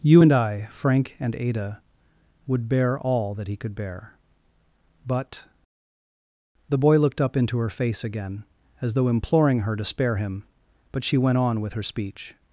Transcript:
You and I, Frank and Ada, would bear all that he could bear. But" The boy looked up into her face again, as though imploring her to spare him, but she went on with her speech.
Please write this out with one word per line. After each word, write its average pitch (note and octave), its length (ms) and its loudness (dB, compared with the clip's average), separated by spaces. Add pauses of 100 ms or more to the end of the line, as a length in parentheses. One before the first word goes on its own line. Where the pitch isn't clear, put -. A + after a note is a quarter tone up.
You D#3+ 200 10
and D#3 120 8
I, G#2+ 380 -2
Frank C3 480 0
and A#2+ 160 -4
Ada, A2+ 440 -6 (680)
would A#2+ 220 -2
bear B2+ 320 0
all A2+ 340 -2
that G2+ 140 -8
he G2+ 80 -4
could G#2 180 -8
bear. G2 380 -10 (920)
But" B2+ 380 -6 (1300)
The C#3+ 100 0
boy D3+ 200 6
looked D3 220 2
up C3+ 160 0
into B2 220 0
her A#2 100 -2
face A#2 360 -4
again, G#2 400 -8 (360)
as A#2 120 -2
though B2+ 160 2
imploring B2+ 520 2
her G#2+ 140 -2
to G#2 80 -6
spare A#2+ 320 -2
him, G2+ 300 -6 (480)
but C3 100 -4
she - 140 0
went B2+ 220 2
on A#2+ 220 0
with G#2 120 -6
her G#2+ 100 -6
speech. - 520 -10 (180)